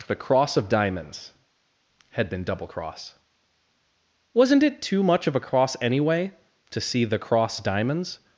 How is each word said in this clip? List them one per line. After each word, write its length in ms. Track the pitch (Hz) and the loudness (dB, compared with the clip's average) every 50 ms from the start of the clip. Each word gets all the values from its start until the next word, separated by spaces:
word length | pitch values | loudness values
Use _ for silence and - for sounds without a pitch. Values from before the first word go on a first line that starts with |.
| - | -4
"The 80 | - 107 | -6 -6
Cross 420 | - - - 135 127 143 139 - | -6 0 2 4 4 4 2 0
of 120 | - 104 98 | -2 0 2
Diamonds" 640 | 117 107 104 98 92 87 76 73 - - - - _ _ _ _ _ _ _ _ _ _ _ _ _ _ _ _ | 2 2 2 2 -2 -4 -8 -12 -16 -18 -18 -20 _ _ _ _ _ _ _ _ _ _ _ _ _ _ _ _
had 180 | - - 110 - | -6 -6 -4 -4
been 140 | - 92 90 | -4 -6 -4
double 240 | 95 95 90 92 | -6 -6 -6 -8
cross. 500 | 85 - - 82 80 - - - - _ _ _ _ _ _ _ _ _ _ _ _ _ _ _ _ _ _ _ _ _ _ _ _ | -10 -10 -10 -10 -10 -12 -14 -20 -20 _ _ _ _ _ _ _ _ _ _ _ _ _ _ _ _ _ _ _ _ _ _ _ _
Wasn't 300 | _ 226 262 254 285 277 | _ 4 4 6 6 4
it 180 | 294 294 285 - | 4 4 0 -4
too 220 | - - 196 190 | -6 -2 0 2
much 240 | 196 180 170 180 - | 4 4 2 2 0
of 80 | 165 135 | 0 -2
a 60 | 131 | -2
cross, 360 | - - - 127 131 131 - - | -4 0 2 2 2 2 0 -4
anyway, 520 | 123 117 127 139 147 156 165 170 185 196 - _ _ _ _ _ _ _ | -2 0 0 2 2 0 0 0 -2 -6 -8 _ _ _ _ _ _ _
to 100 | - 113 | -8 -8
see 240 | - - - 123 120 | -6 -2 0 0 0
"The 140 | 104 110 104 | 0 0 -4
Cross 420 | - - 120 113 113 107 - - | 0 0 2 2 2 0 -4 -6
Diamonds"? 600 | 104 110 95 104 110 127 147 170 180 - - _ _ _ _ | -4 -2 -2 0 -2 -2 -2 -4 -6 -8 -12 _ _ _ _